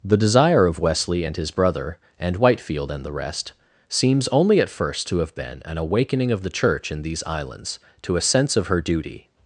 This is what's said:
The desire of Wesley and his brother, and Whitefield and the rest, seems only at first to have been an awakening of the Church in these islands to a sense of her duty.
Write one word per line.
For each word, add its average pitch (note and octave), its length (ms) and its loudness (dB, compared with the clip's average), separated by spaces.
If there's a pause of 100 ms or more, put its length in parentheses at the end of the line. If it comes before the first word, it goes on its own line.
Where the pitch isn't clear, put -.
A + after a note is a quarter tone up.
The G2+ 140 4
desire A#2 480 6
of E2+ 140 0
Wesley E2+ 460 0
and D#2+ 120 -6
his D#2 160 -6
brother, D#2 460 0 (240)
and F2+ 160 -2
Whitefield F#2 520 0
and C#2+ 160 -8
the D2+ 60 -8
rest, C#2+ 400 -8 (380)
seems C3 400 2
only F3 320 4
at F#2 80 0
first - 400 -6
to F2+ 100 0
have D#2+ 160 -2
been C2+ 300 -10
an D#2+ 120 -8
awakening B2 540 0
of G2 120 -2
the F#2 60 -4
Church E2+ 400 0
in D2+ 120 -6
these D#2+ 260 -6
islands C2+ 520 -8 (240)
to F2+ 120 -2
a E2+ 60 0
sense C3+ 340 2
of F#2+ 120 0
her F2+ 120 0
duty. D#2+ 540 -4 (160)